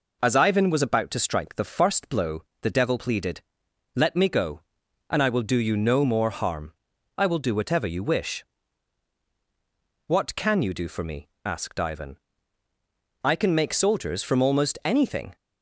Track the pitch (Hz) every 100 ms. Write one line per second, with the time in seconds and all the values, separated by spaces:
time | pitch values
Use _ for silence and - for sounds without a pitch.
0 | _ _ 120 127 175 196 190 156 123 117
1 | 101 - - 98 78 - 104 - 185 -
2 | - 117 82 78 _ _ 110 131 123 123
3 | - 107 90 82 _ _ _ _ _ 123
4 | 156 175 190 120 85 - _ _ _ _
5 | _ 156 135 120 110 127 110 107 110 127
6 | 143 113 110 104 98 78 78 _ _ _
7 | _ - 196 170 120 104 107 165 104 87
8 | 117 135 - - - _ _ _ _ _
9 | _ _ _ _ _ _ _ _ _ _
10 | - 180 - - 214 202 104 87 85 -
11 | 80 73 - _ 101 85 - - 82 78
12 | 71 65 _ _ _ _ _ _ _ _
13 | _ _ 135 165 196 160 156 - 202 214
14 | 78 87 - 127 131 139 143 - 156 254
15 | 269 80 57 - _ _